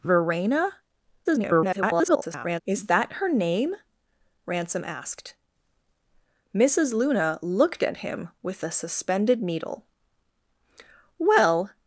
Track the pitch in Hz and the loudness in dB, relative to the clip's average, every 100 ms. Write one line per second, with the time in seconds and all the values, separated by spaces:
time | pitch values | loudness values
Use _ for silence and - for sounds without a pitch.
0 | 165 175 165 170 196 285 381 - _ _ | 4 2 2 0 0 0 -2 -4 _ _
1 | _ _ - 294 202 165 185 190 190 339 | _ _ 0 0 4 2 2 0 0 2
2 | 381 320 165 160 175 170 - 208 196 185 | 2 0 0 -6 -4 -4 -2 -4 2 2
3 | - - 381 269 170 180 294 403 _ _ | 2 -2 0 0 0 0 -2 -6 _ _
4 | _ _ _ _ - 175 170 180 - 139 | _ _ _ _ -6 -6 -4 -6 -8 -10
5 | - - - _ _ _ _ _ _ _ | -12 -14 -18 _ _ _ _ _ _ _
6 | _ _ _ _ _ 190 269 339 294 220 | _ _ _ _ _ 2 2 4 0 0
7 | 269 233 160 156 175 185 330 - - - | 0 2 0 -2 -4 2 2 2 -4 -4
8 | - - 170 _ 185 190 165 - 165 - | -10 -10 -12 _ -10 -8 -8 -8 -8 -8
9 | - 190 214 247 180 165 - - _ _ | -2 0 2 2 0 -4 -6 -10 _ _
10 | _ _ _ _ _ _ _ - - - | _ _ _ _ _ _ _ -20 -20 -20
11 | _ _ 349 427 180 165 196 _ | _ _ 4 6 6 2 -2 _